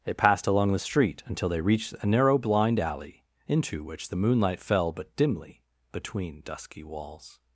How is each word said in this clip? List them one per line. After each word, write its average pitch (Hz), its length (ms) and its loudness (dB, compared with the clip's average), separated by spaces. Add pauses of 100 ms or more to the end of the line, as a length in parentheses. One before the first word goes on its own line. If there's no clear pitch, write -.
They 90 100 -6
passed 101 340 4
along 101 240 4
the 95 80 2
street - 460 0
until 92 240 -4
they 82 120 0
reached 107 400 2
a 104 60 -2
narrow 135 300 4
blind 110 420 2
alley 73 460 -6 (220)
into 147 360 -2
which - 260 -12
the 87 60 -6
moonlight 101 440 2
fell 90 320 0
but - 240 -12
dimly 117 480 -2 (280)
between 87 500 -6
dusky - 420 -12
walls. 78 580 -14 (140)